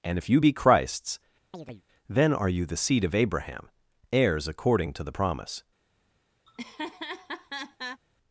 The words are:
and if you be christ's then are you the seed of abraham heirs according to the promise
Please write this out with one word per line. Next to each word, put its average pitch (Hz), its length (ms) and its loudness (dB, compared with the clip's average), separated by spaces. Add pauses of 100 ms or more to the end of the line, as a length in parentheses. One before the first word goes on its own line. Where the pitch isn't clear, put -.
and 87 140 -2
if 87 140 -4
you 135 100 6
be 147 140 4
christ's - 680 2 (880)
then 147 240 4
are 104 160 2
you 87 160 2
the 82 140 -6
seed 123 260 0
of 82 100 0
abraham 92 560 -2 (420)
heirs 87 360 2
according 80 460 0
to - 100 -10
the 73 80 -8
promise 80 560 -4 (2750)